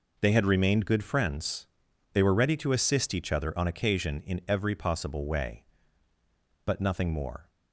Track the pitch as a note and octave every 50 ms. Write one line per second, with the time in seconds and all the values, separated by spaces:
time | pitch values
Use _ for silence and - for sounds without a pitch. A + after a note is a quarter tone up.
0 | _ _ _ _ - G#2 G#2 A2+ G2+ G2 G2 F#2+ F#2+ F#2+ G#2 A2 G2+ - A2 G#2+
1 | G2+ - - C#3+ A#2 D#2+ C#2+ D2 - - - - - _ _ _ _ _ _ _
2 | _ _ _ G2 F#2+ G2 F#2+ G#2 B2+ C#3+ D#3+ D3 - C#3+ C3 B2+ - - C#3+ C3
3 | - - - F2+ - - E2 D2 C#2+ D#2+ - F2 F2+ F2 E2+ - - A2 G2+ F2+
4 | - E2 C#2+ D2+ - - F#2 E2+ - - G2+ G2 G2+ G#2 G#2 - - F#2 E2 -
5 | - D#2 D2+ D2+ C#2+ D2 D#2 D2 C2+ A#1 A1 - _ _ _ _ _ _ _ _
6 | _ _ _ _ _ _ _ _ _ _ _ _ _ - F#2+ - F#2+ G2 F#2 -
7 | F#2 E2+ D#2+ D2+ C#2 B1 A#1+ - - _ _ _ _ _